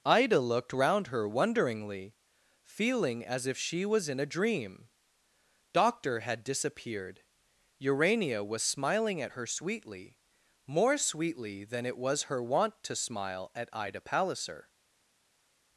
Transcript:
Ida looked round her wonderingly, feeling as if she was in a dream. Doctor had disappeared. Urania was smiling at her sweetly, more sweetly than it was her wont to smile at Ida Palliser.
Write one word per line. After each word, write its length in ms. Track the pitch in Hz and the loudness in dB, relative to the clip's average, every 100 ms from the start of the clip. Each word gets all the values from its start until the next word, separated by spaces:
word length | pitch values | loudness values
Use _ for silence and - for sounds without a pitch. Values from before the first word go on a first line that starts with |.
Ida 360 | 139 190 254 175 | 8 6 8 6
looked 340 | 123 117 - | 6 0 0
round 340 | 131 139 202 151 | 2 4 4 0
her 200 | 113 104 | -2 0
wonderingly, 880 | 113 196 226 147 110 104 98 95 _ _ _ _ _ | 2 2 4 2 0 -6 -8 -10 _ _ _ _ _
feeling 600 | - - 226 254 151 117 | -18 0 2 2 0 0
as 220 | 113 127 | -4 -2
if 120 | 127 127 | -2 -2
she 280 | - 165 | -4 -2
was 240 | 202 214 156 | 2 0 0
in 100 | 131 | -4
a 60 | |
dream. 640 | 143 156 220 196 101 92 117 _ _ _ _ _ _ _ _ | -2 0 0 0 -4 -12 -20 _ _ _ _ _ _ _ _
Doctor 480 | 170 220 233 139 117 | 4 4 2 -2 -2
had 220 | 117 113 | -2 -4
disappeared. 800 | 110 135 - - 120 104 92 95 _ _ _ _ _ _ | -2 -2 -4 -6 -6 -6 -6 -14 _ _ _ _ _ _
Urania 680 | 135 139 170 233 165 107 | 0 2 4 2 0 -2
was 200 | 104 113 | -2 -2
smiling 580 | - - 139 202 220 175 | -2 0 0 0 0 -2
at 120 | 110 | -6
her 140 | 127 | -6
sweetly, 720 | 117 - 160 226 120 95 98 _ _ _ _ _ - | -8 -6 -6 -6 -8 -14 -14 _ _ _ _ _ -2
more 300 | 151 233 285 | 2 4 2
sweetly 680 | - 151 165 160 107 98 | -2 -2 -4 -4 -8 -8
than 200 | 107 120 | -6 -4
it 120 | 123 120 | -4 -2
was 260 | 127 143 | 0 0
her 200 | - 135 | -2 -4
wont 380 | 120 147 214 _ | 0 2 2 _
to 100 | - | -8
smile 560 | 117 - 110 98 92 92 | -6 -4 -4 -4 -6 -8
at 140 | 120 120 | -8 -8
Ida 280 | 113 101 98 | -6 -6 -8
Palliser. 720 | - 147 190 131 - 78 - _ _ _ _ _ _ _ _ _ _ | -2 0 0 -2 -8 -10 -16 _ _ _ _ _ _ _ _ _ _